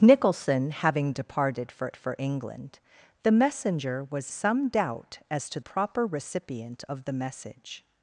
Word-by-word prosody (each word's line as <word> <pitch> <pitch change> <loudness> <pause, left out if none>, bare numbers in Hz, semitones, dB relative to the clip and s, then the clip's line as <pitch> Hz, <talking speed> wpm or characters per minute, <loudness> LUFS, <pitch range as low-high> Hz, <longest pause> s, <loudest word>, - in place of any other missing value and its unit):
Nicholson 170 - +8
having 150 -3 +2
departed 135 -2 -2
for 130 - -5
for 125 - -5
England, 135 -1 -6 0.4
the 225 - +5
messenger 190 - +3
was 140 -1 -5
some 240 - +2
doubt 205 - -1
as 145 -4 -3
to - - -5
proper 205 +5 -1
recipient 140 - -6
of 135 -2 -7
the 140 - -5
message. 130 0 -8
140 Hz, 135 wpm, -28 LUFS, 130-200 Hz, 0.4 s, Nicholson